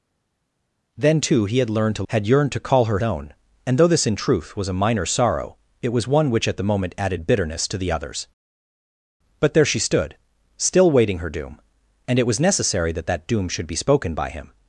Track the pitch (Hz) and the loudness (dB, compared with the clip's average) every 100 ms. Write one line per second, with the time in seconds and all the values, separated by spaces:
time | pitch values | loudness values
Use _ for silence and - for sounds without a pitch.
0 | _ _ _ _ _ _ _ _ _ - | _ _ _ _ _ _ _ _ _ 0
1 | 143 160 - 139 98 123 120 107 110 107 | 2 2 2 2 2 0 0 0 0 -2
2 | 98 117 104 135 143 117 - 131 110 98 | -2 -2 2 2 2 -4 2 2 2 0
3 | 113 80 71 - _ _ - 127 170 165 | -2 -4 -8 -20 _ _ -2 4 4 4
4 | 117 98 - 104 - - 95 92 101 113 | 0 -2 0 0 -2 -8 -4 0 0 0
5 | 82 - 120 76 60 - _ _ 123 120 | -2 0 0 0 -6 -14 _ _ -2 -2
6 | 113 143 151 113 - - 98 101 90 - | 2 2 2 0 -2 -2 -2 0 -2 -4
7 | 98 87 80 120 80 80 - 101 92 80 | -4 -4 0 0 0 -4 -6 -4 -2 -2
8 | 73 - - _ _ _ _ _ _ _ | -4 -12 -14 _ _ _ _ _ _ _
9 | _ _ _ _ 151 165 143 120 - 143 | _ _ _ _ 2 4 4 0 0 -2
10 | 76 - _ _ _ _ - 180 185 135 | -2 -10 _ _ _ _ 0 4 6 4
11 | 107 90 87 78 67 69 _ _ _ _ | 2 0 -6 -8 -10 -16 _ _ _ _
12 | - 127 120 110 175 - - 95 82 82 | -2 0 2 2 0 0 -2 -2 -2 -2
13 | 80 87 - 113 87 - 78 82 - 143 | -4 -6 -2 -2 -2 -6 -6 -4 0 0
14 | 87 82 69 76 65 _ | 0 -4 -6 -8 -16 _